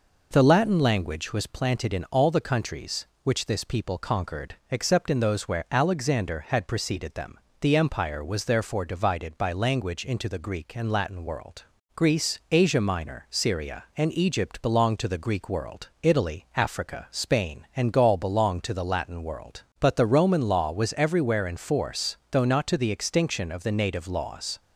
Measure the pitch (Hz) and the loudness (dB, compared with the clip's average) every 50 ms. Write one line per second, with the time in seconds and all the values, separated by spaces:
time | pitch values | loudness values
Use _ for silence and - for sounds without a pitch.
0 | _ _ _ _ _ _ - 147 131 139 160 196 226 214 202 170 143 120 107 98 | _ _ _ _ _ _ 4 6 8 8 8 8 6 4 2 4 4 4 4 2
1 | 87 78 78 82 - - - 104 - - - - 131 127 127 - - 107 95 92 | 0 -2 -6 -6 -8 -4 -4 -4 -4 -4 -6 -4 0 0 0 0 -2 -2 -2 -4
2 | 82 - - 131 139 165 160 165 - - 131 113 - - - - - - - - | -4 0 2 4 4 4 2 0 0 0 -2 -2 -2 -4 -10 -10 -8 -8 -8 -8
3 | - _ _ _ _ 135 123 - - - 110 - - - - 113 - - 92 85 | -8 _ _ _ _ -2 -2 -2 -2 -2 -4 -4 -2 -4 -4 -4 -2 -4 -6 -6
4 | - - 117 98 92 - 82 73 69 - - _ _ _ 131 123 - - 185 175 | -2 -2 -2 -2 -2 -4 -8 -10 -10 -12 -16 _ _ _ -6 -4 2 2 2 2
5 | _ - 151 123 117 107 107 101 - - 92 82 82 _ - 127 143 180 190 147 | _ 0 0 2 2 2 0 0 -2 -4 -4 -4 -2 _ 2 2 2 2 0 -2
6 | 117 143 143 120 95 90 82 78 - - - 120 92 - 120 104 - - 104 85 | 0 0 0 0 0 -2 -6 -8 -4 -2 -2 -2 0 -2 -4 -4 -2 -4 -4 -6
7 | 80 76 _ - 73 - - _ _ _ _ _ - 143 143 151 160 143 - - | -6 -8 _ -8 -10 -10 -14 _ _ _ _ _ 2 2 4 4 2 2 0 -2
8 | 90 78 73 73 73 80 104 104 - - 120 113 104 - - 104 90 85 92 87 | -2 -2 -4 -6 -6 -4 -4 -4 0 2 0 0 0 -2 -4 -4 -4 -4 -4 0
9 | 107 98 90 85 - 80 76 _ 98 92 87 92 110 127 135 131 95 90 87 - | 2 0 0 0 -6 -10 -4 _ -2 -2 0 0 0 0 0 0 -2 -4 -6 -6
10 | - 131 127 110 - 104 101 85 76 101 95 82 78 - - 120 113 110 107 104 | -4 -4 -4 -4 -4 -6 -6 -6 -6 -6 -6 -6 -8 -10 -8 -6 -2 0 0 0
11 | 95 - 98 90 85 78 80 - - - _ - - _ _ _ _ _ _ - | -2 -2 -6 -8 -8 -8 -8 -8 -10 -16 _ -20 -20 _ _ _ _ _ _ 2
12 | 165 160 156 165 - - - - _ _ 160 165 190 156 - 120 104 101 92 85 | 4 4 4 2 0 -2 -4 -6 _ _ 4 4 4 4 4 2 2 2 0 -2
13 | 80 69 - - - _ - - - 123 92 80 76 69 - - - _ _ - | -4 -8 -12 -16 -16 _ -6 -2 0 0 0 -2 -4 -8 -10 -14 -16 _ _ -2
14 | 151 160 - - 175 190 139 - 92 - - - - 117 113 113 117 113 110 - | -2 -2 0 0 0 0 2 0 -2 -2 -4 -6 -2 2 4 4 4 4 2 -2
15 | - 95 92 85 - 117 107 95 - - 98 82 65 55 - - - - _ _ | -2 -4 -4 -4 -2 -2 -4 -4 -2 -4 -4 -4 -4 -6 -12 -14 -18 -18 _ _
16 | - 160 165 143 98 80 76 - _ _ - - 107 - - - 87 - - - | 2 4 4 4 2 0 -6 -10 _ _ -2 0 0 0 -2 -6 -8 -8 -8 -12
17 | - - - - - _ 143 117 95 87 85 - - _ _ 131 123 117 101 135 | -12 -12 -10 -10 -2 _ 0 0 0 -4 -8 -14 -20 _ _ -2 -2 2 4 6
18 | 123 113 101 87 - 95 98 110 110 101 90 85 - - 104 92 87 90 95 90 | 6 6 4 2 0 0 2 2 2 2 2 -2 -4 -6 -6 -4 -2 -2 -2 -2
19 | - - 87 85 80 80 76 - - - _ - - _ _ _ - 139 - - | -4 -6 -8 -8 -8 -8 -8 -10 -12 -16 _ -20 -20 _ _ _ 2 2 4 4
20 | 123 104 120 151 175 190 185 165 127 104 95 87 80 78 82 95 113 107 - - | 2 4 6 4 6 4 4 2 2 2 2 2 2 0 0 -2 -2 -2 0 0
21 | 147 156 175 180 147 117 110 107 98 87 87 - - - 151 131 80 - - - | 0 2 2 2 2 2 0 0 0 -2 -6 -8 -4 -2 -2 -2 -2 -4 -6 -6
22 | - - - _ _ _ - 135 123 123 127 143 151 - 185 139 127 110 101 - | -6 -6 -8 _ _ _ 0 2 4 4 2 2 0 0 0 0 0 0 0 -2
23 | - - - 170 165 - - - 95 82 85 90 - 113 104 107 107 98 87 87 | -4 0 0 0 0 0 -2 -4 -4 -6 -6 -4 -2 -2 0 2 0 0 0 -4
24 | 82 92 90 82 71 57 57 - - - - - _ _ _ | -6 -4 -4 -4 -4 -4 -8 -10 -8 -10 -10 -10 _ _ _